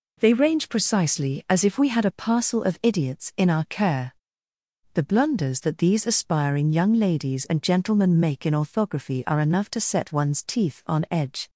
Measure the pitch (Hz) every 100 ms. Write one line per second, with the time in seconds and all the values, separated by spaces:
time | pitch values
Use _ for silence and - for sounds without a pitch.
0 | _ _ 226 240 302 320 - 226 - 208
1 | 156 - 139 135 - 185 202 - 277 233
2 | 208 - - 233 - 233 - 165 233 208
3 | 131 135 - - 180 160 160 - 202 135
4 | 127 _ _ _ _ _ _ _ _ -
5 | 139 208 302 240 135 131 156 147 170 214
6 | - - - 156 143 143 151 160 190 226
7 | 202 156 139 131 - 160 - 180 185 214
8 | 190 170 165 139 160 151 151 - 208 143
9 | - 131 - 151 151 180 208 233 - 180
10 | - 147 143 143 - 247 175 - - 160
11 | 160 170 135 - -